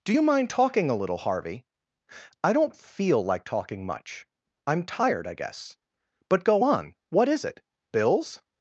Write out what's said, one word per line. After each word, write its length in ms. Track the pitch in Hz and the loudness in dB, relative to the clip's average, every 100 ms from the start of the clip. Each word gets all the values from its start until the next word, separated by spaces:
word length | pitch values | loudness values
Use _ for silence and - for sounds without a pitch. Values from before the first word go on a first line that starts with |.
"Do 100 | - | 2
you 120 | 262 | 2
mind 260 | 311 277 254 | 4 2 0
talking 400 | - 262 247 156 | 2 2 2 0
a 40 | 110 | 0
little, 200 | 95 87 | -2 -2
Harvey?" 480 | 107 92 82 107 _ _ _ _ _ - - _ | -2 -4 -4 -12 _ _ _ _ _ -20 -20 _
"I 80 | 170 | 0
don't 240 | 247 302 - | 2 0 -2
feel 480 | - - 196 123 | -18 -4 2 2
like 200 | 92 92 | 2 -2
talking 400 | - 110 92 98 | -2 -6 -6 -10
much. 420 | 95 65 - - - _ _ _ - | -8 -8 -10 -18 -20 _ _ _ -2
I'm 180 | 160 | -2
tired, 420 | 175 - 254 104 85 | -2 -2 0 0 -6
I 80 | |
guess. 420 | 87 - - - - _ _ _ _ _ | -8 -10 -10 -18 -20 _ _ _ _ _
But 160 | 185 | 2
go 200 | 202 208 | 4 4
on. 320 | 254 233 78 _ _ | 4 0 -4 _ _
What 200 | 170 247 | 2 2
is 160 | 302 | 0
it? 160 | 78 - _ _ _ | -4 -10 _ _ _
Bills?" 500 | 113 110 208 320 - _ _ | 0 2 2 -2 -16 _ _